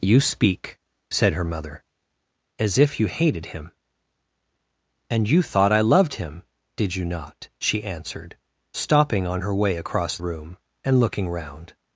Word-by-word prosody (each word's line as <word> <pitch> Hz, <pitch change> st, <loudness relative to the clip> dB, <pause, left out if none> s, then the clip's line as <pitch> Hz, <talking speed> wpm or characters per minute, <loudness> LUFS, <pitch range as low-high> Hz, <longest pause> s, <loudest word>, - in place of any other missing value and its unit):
You 105 Hz, +7 st, +7 dB
speak," 135 Hz, -9 st, 0 dB, 0.3 s
said -, -, +3 dB
her 90 Hz, -, -3 dB
mother, 80 Hz, -2 st, -7 dB, 0.7 s
"as 105 Hz, +1 st, 0 dB
if 145 Hz, 0 st, +4 dB
you 110 Hz, -, +3 dB
hated 150 Hz, -, -1 dB
him." 80 Hz, 0 st, -10 dB, 1.4 s
"And 110 Hz, -2 st, +1 dB
you 175 Hz, +6 st, +5 dB
thought 100 Hz, -7 st, +3 dB
I 110 Hz, 0 st, +5 dB
loved 145 Hz, -, +4 dB
him, 85 Hz, -2 st, -9 dB, 0.3 s
did 95 Hz, -3 st, -2 dB
you 90 Hz, -1 st, -3 dB
not?" 80 Hz, -4 st, -8 dB
she -, -, 0 dB
answered, -, -, -9 dB, 0.4 s
stopping 145 Hz, -12 st, +2 dB
on 90 Hz, +1 st, -3 dB
her 100 Hz, +1 st, -3 dB
way 100 Hz, -3 st, +1 dB
across 85 Hz, -, -3 dB
room, 85 Hz, -1 st, -7 dB, 0.3 s
and 130 Hz, -1 st, +3 dB
looking 105 Hz, -6 st, +1 dB
round. 80 Hz, -1 st, -9 dB
95 Hz, 150 wpm, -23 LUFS, 85-115 Hz, 1.4 s, You